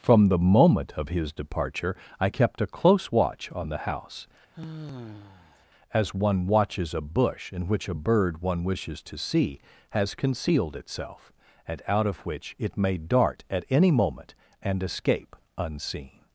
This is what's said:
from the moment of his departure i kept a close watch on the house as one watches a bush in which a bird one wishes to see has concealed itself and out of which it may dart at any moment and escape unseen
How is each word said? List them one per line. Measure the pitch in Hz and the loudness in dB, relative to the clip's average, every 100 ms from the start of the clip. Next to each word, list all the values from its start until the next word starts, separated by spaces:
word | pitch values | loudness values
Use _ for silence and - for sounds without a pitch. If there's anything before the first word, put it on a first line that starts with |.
from | - 113 101 | 8 8 8
the | 90 | 6
moment | 90 107 165 98 71 - | 6 8 8 6 -2 -8
of | 76 | -4
his | 85 76 | -2 -4
departure | - 73 - - - 87 - - - | -6 -8 -4 -4 -4 -6 -6 -14 -4
i | 98 | -4
kept | - 120 - | 2 0 0
a | 107 | -6
close | - 170 196 - | 2 2 2 2
watch | 117 71 52 - | 0 0 -4 -12
on | 95 80 | -8 -6
the | 82 | -6
house | - 76 - - - _ _ - 160 160 151 131 113 104 101 95 85 _ _ _ _ | -6 -8 -10 -18 -18 _ _ -16 -14 -12 -12 -14 -14 -16 -20 -20 -20 _ _ _ _
as | 113 101 | -2 0
one | 98 104 95 90 | 0 2 2 4
watches | 107 101 - 82 | 2 2 -2 -4
a | 80 | -4
bush | 76 85 113 - - | -2 0 0 0 -10
in | 90 87 | -8 -2
which | 104 - | -2 -2
a | |
bird | 80 78 113 92 80 | -4 0 2 2 -2
one | 90 87 | -2 -2
wishes | 90 92 - 76 | -2 -4 -6 -12
to | - - | -12 -12
see | - 165 101 67 _ - _ | -2 0 0 -4 _ -20 _
has | 107 101 | -4 -2
concealed | - 135 127 - 156 82 69 | -2 -4 -2 0 0 0 -8
itself | - - 73 - - _ _ _ - | -12 -10 -10 -14 -20 _ _ _ -10
and | 82 - | -8 -2
out | 104 107 | 0 0
of | 87 | -2
which | 87 73 - - | -8 -8 -10 -6
it | 107 - | -6 -2
may | 98 92 | -2 -2
dart | 80 127 92 - - | 0 2 2 -2 -6
at | 92 - | -6 0
any | 135 185 | 4 4
moment | 135 95 - - - _ _ | 4 2 -2 -18 -20 _ _
and | 101 95 | -4 -2
escape | 92 - - 107 - - _ - | -4 -2 0 0 -4 -20 _ -6
unseen | 82 73 - 85 69 _ _ | -6 -6 -8 -10 -12 _ _